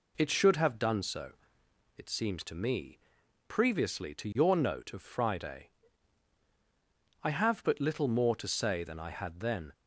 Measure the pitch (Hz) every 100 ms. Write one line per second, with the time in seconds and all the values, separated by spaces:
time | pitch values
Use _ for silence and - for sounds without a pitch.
0 | _ - 156 - 196 151 160 110 113 107
1 | - 80 67 - _ _ _ _ _ -
2 | - - 110 90 - 82 117 113 67 -
3 | _ _ _ _ _ - 247 190 104 -
4 | 80 73 107 107 170 180 120 67 - -
5 | - - 117 92 80 67 - _ _ _
6 | _ _ _ _ _ _ _ _ _ _
7 | _ _ 156 151 226 214 - - 143 151
8 | 139 113 120 110 98 - 110 90 85 80
9 | 82 - 90 85 113 104 76 -